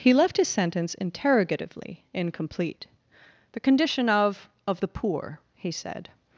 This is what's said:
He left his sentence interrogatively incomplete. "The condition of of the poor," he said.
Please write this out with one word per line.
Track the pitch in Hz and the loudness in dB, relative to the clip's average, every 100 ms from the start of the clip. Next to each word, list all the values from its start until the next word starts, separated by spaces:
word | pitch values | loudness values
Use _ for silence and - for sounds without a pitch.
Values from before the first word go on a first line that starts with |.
He | 254 | 6
left | 254 370 - | 6 4 2
his | 370 | 0
sentence | - 175 170 170 | 0 0 -2 -4
interrogatively | - 185 - 285 254 175 151 - - - 175 _ | -4 -6 -2 2 2 2 -4 -6 -12 -14 -16 _
incomplete. | - 170 - 160 - 170 - - _ _ _ - _ _ | -6 -6 -6 -8 -4 -6 -6 -20 _ _ _ -20 _ _
"The | - | -2
condition | - 269 320 - 240 | 2 4 2 0 2
of | 208 208 196 - _ | 4 2 0 -16 _
of | - 180 | -6 -4
the | 196 | -4
poor," | - 214 156 101 151 _ _ | -2 -2 -2 -6 -14 _ _
he | 180 | -8
said. | 160 - - 170 _ _ | -8 -10 -12 -14 _ _